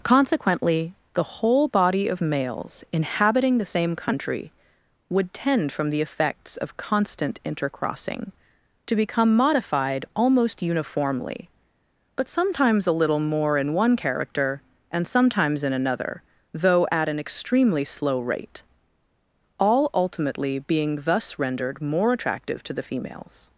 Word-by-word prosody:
Consequently 185 - +3 0.2
the - - -3
whole 255 +6 +4
body 195 -3 +3
of 180 - -3
males 140 -7 -3
inhabiting 215 - +3
the 205 -6 -2
same 170 -1 0
country 140 - -4 0.6
would 185 0 0
tend 255 - 0
from 150 +1 -2
the 150 0 0
effects 155 - -2
of - - -8
constant 210 -1 -2
intercrossing - - -5 0.5
to 230 - 0
become 225 +1 +3
modified 150 - +2
almost 235 -1 +3
uniformly, 145 -6 -3 0.7
but 265 -1 -2
sometimes 275 - +2
a 165 -1 +2
little 155 -2 +3
more 150 -1 +1
in 145 +1 -1
one 235 +7 +4
character 135 - -2 0.3
and 170 +1 -1
sometimes 195 - +3
in 135 -1 0
another, 130 -1 -3 0.3
though 175 +1 +4
at 160 -1 +1
an 150 0 -3
extremely 170 - +1
slow 140 -3 -2
rate; 120 0 -6 1.0
all 235 +9 +4
ultimately 145 -7 -1
being 150 0 -1
thus 165 +9 0
rendered 130 0 -3
more 170 +11 +1
attractive 250 - -4
to - - -7
the - - -7
females. - - -9
170 Hz, 130 wpm, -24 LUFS, 145-225 Hz, 1.0 s, whole